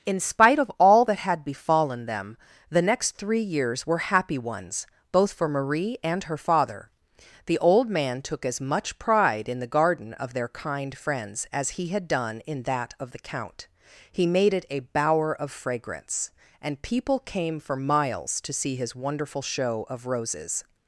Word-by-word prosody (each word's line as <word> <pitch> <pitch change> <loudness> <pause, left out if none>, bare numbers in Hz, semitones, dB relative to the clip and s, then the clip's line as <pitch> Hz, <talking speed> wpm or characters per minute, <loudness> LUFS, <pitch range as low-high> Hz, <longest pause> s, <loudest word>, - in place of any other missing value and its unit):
In 195 -1 -1
spite 225 - +7
of 285 -4 +1
all 205 +6 +10
that 210 -5 0
had 175 -5 -1
befallen 140 -3 0
them, 110 -1 -7 0.3
the 175 +2 +4
next 220 +7 +2
three 225 +2 -1
years 140 - -2
were 165 +5 -1
happy 185 -6 +3
ones, 110 -7 -6 0.2
both 195 +2 +4
for 165 -2 -1
Marie 150 - -2
and 170 +4 -1
her 155 -1 -5
father. - - +1 0.6
The 165 - +1
old 210 +9 +6
man 135 -9 -1
took 145 +1 -7
as 125 +1 -2
much 150 +10 -2
pride 195 - +3
in 125 0 -4
the 125 - -6
garden 150 -5 +2
of 125 +1 -8
their 125 -2 -3
kind 135 +1 -7
friends 120 -8 -4
as 140 -2 -1
he 180 -2 -6
had 195 -2 -3
done 115 -6 -2
in 145 -3 -8
that 125 -2 -3
of 130 -2 -9
the - - -14
Count. - - -10 0.4
He 180 - +1
made 190 +4 +4
it 185 -2 -1
a 140 0 -4
bower 155 +4 +1
of 145 -2 -7
fragrance, 125 -3 -5 0.3
and 145 -1 -6
people 255 +3 -1
came 165 -8 -4
for 145 -1 -5
miles 135 -2 0
to 145 - -8
see 135 -1 -2
his 120 -1 -5
wonderful 140 +2 -5
show 120 -5 -2
of 125 -1 -10
roses. 120 -3 -3
150 Hz, 180 wpm, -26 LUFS, 125-180 Hz, 0.6 s, all